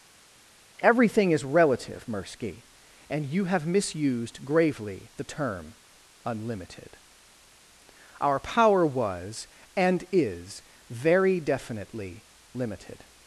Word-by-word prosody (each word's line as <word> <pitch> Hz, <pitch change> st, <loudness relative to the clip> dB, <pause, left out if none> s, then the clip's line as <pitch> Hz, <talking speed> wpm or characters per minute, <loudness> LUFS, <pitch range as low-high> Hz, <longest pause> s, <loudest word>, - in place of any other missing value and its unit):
"Everything 225 Hz, -6 st, +5 dB
is 150 Hz, -2 st, +2 dB
relative, 160 Hz, +3 st, +2 dB
Mirsky, -, -, -9 dB, 0.5 s
and 145 Hz, +1 st, -3 dB
you 185 Hz, +9 st, -1 dB
have 180 Hz, -4 st, -1 dB
misused 155 Hz, -, -2 dB
gravely 115 Hz, -, 0 dB
the -, -, -7 dB
term 95 Hz, -, -7 dB, 0.5 s
'unlimited.' 110 Hz, -5 st, -9 dB, 1.2 s
Our 140 Hz, -1 st, +1 dB
power 205 Hz, -, +4 dB
was, 105 Hz, -, -4 dB, 0.3 s
and 185 Hz, -2 st, +2 dB
is, 90 Hz, -, -1 dB, 0.3 s
very 175 Hz, +9 st, +3 dB
definitely 110 Hz, -, -7 dB, 0.3 s
limited. 120 Hz, -6 st, -9 dB
140 Hz, 90 wpm, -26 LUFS, 110-180 Hz, 1.2 s, Everything